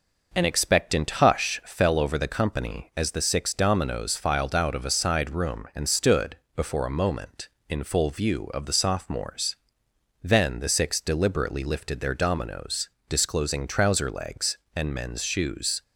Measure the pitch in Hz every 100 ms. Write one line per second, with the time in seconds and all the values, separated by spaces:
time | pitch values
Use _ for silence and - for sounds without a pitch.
0 | _ _ _ 92 85 - - 90 - 80
1 | 76 - 123 - - - - - 87 80
2 | 73 73 71 - 110 - 60 53 - -
3 | 80 80 - 90 - - 98 104 69 58
4 | 57 - 82 71 67 85 80 67 64 -
5 | 90 82 71 80 82 57 55 - 73 -
6 | 131 80 50 - _ - - 76 64 71
7 | 95 64 50 - - _ _ 76 67 92
8 | 78 73 110 71 52 69 71 - 95 92
9 | - 65 50 - - - _ _ _ _
10 | _ _ 87 110 78 60 71 - 80 -
11 | - 78 98 87 65 69 67 76 - 71
12 | 67 65 87 85 57 50 50 - - _
13 | _ 76 - 82 73 71 69 - 101 90
14 | 69 50 50 50 - - _ 87 76 65
15 | 62 58 - 98 78 - - - _